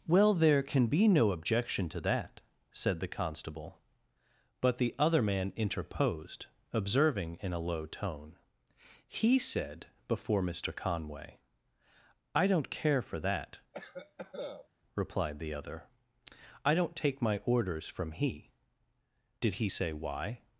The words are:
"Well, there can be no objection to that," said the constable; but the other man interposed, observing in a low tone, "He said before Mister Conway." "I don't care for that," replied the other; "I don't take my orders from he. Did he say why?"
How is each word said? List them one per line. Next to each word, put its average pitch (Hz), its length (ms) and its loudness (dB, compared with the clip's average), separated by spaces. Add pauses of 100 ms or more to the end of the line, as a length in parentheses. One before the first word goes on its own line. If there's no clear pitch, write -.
"Well, 202 260 6
there 156 300 6
can 131 240 4
be 170 200 4
no 139 240 6
objection 98 580 0
to 85 120 -4
that," 95 400 -2 (320)
said 90 280 -2
the 90 80 -2
constable; 80 720 -6 (800)
but 123 160 2
the 123 200 0
other 156 240 4
man 98 360 2
interposed, 95 880 -2 (260)
observing 107 720 0
in 92 100 -2
a 87 80 -2
low 82 260 -2
tone, 78 520 -8 (680)
"He 247 320 2
said 78 520 -4 (180)
before 107 340 0
Mister 90 300 -4
Conway." 78 680 -6 (920)
"I 165 120 4
don't 185 240 2
care 143 320 0
for - 180 -6
that," 92 380 -4 (1400)
replied 82 440 -2
the 78 140 -4
other; 78 340 -10 (760)
"I 151 120 2
don't 175 200 -2
take - 280 -2
my 107 160 2
orders 92 500 0
from 82 220 -6
he. 92 400 -4 (920)
Did 98 140 0
he 104 160 -2
say 87 240 -2
why?" 76 480 -6 (200)